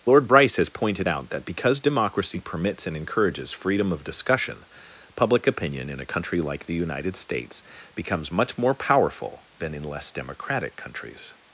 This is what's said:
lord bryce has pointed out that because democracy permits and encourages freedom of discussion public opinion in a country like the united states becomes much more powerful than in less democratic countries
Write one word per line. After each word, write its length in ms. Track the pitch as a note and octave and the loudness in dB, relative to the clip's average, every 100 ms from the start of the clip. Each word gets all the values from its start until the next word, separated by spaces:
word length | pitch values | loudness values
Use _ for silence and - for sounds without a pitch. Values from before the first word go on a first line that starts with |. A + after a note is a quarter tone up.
lord 240 | - C#3 A#2 | 8 6 10
bryce 300 | C3+ C3+ - | 8 8 4
has 140 | E2 | 0
pointed 400 | - A2 G2 F2+ | 0 -2 0 -2
out 240 | D2 B1+ | -2 -6
that 120 | D2 | -8
because 380 | D2 E2 B2 C#3 | -8 -2 0 2
democracy 580 | C#3+ C#3 G#2 - F#2+ F#2 | 2 2 2 0 -4 -6
permits 460 | - E2+ F#2+ - | -6 -2 -2 -2
and 100 | F#2 | -6
encourages 560 | D#2 D#2 - G2 C#2+ C2 | -6 -4 2 2 0 -10
freedom 400 | - F#2+ G2+ G2+ | -4 0 2 0
of 120 | D#2 | -2
discussion 600 | D2 - - B2+ - G1+ - - - - - | -4 -4 0 0 0 -8 -16 -20 -20 -20 -16
public 320 | - A2 A#2+ - | 0 2 4 2
opinion 420 | - E2 C#2 C2+ | 0 -4 -4 -8
in 100 | C2+ | -8
a 60 | |
country 340 | C2+ E2+ E2 F2 | -6 -6 -2 -2
like 260 | D2+ C#2+ | -2 -4
the 100 | - | -4
united 400 | E2+ E2+ C#2 F2 | -2 -2 -4 -6
states 480 | F#2 - B1+ A1+ - - - - | -6 -6 -6 -6 -10 -12 -20 -14
becomes 360 | - E2+ F2 D2+ | -10 -4 -4 -2
much 280 | F2 B2 - | 0 0 2
more 160 | A#2+ | 0
powerful 680 | C3+ - C#3+ F2+ - A1 - - _ | 0 2 4 4 0 -10 -10 -20 _
than 160 | E2 | -6
in 100 | D2+ | -6
less 280 | D2 D2 - | -8 -8 -8
democratic 680 | D2 C2 C#2+ - C#3 D#2+ | -8 -10 -12 -4 -4 -4
countries 600 | - B1 A#1+ - - - - _ | -10 -14 -12 -14 -14 -16 -18 _